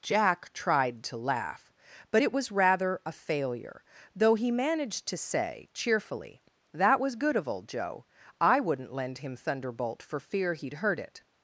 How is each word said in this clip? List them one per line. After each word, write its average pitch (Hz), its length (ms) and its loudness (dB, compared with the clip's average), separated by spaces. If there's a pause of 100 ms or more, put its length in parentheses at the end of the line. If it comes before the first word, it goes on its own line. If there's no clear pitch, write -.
Jack 202 520 2
tried 131 520 2
to 123 120 -8
laugh, 117 540 -4 (400)
but 220 120 6
it 285 120 2
was 269 180 -2
rather 185 540 4
a 160 60 -4
failure, 135 720 -4 (320)
though 220 200 6
he 240 160 0
managed 269 560 -2
to 180 100 -4
say, - 560 -4
cheerfully, 165 680 -2 (320)
"That 202 280 4
was 262 160 -2
good 277 220 0
of 147 120 -2
old 98 200 -6
Joe. 107 360 -6 (360)
I 214 200 6
wouldn't 131 320 -2
lend 131 260 -6
him 135 180 -8
'Thunderbolt' 127 680 -6
for - 160 -8
fear 185 360 -2
he'd 143 200 -10
hurt 175 240 -2
it. - 240 -14 (200)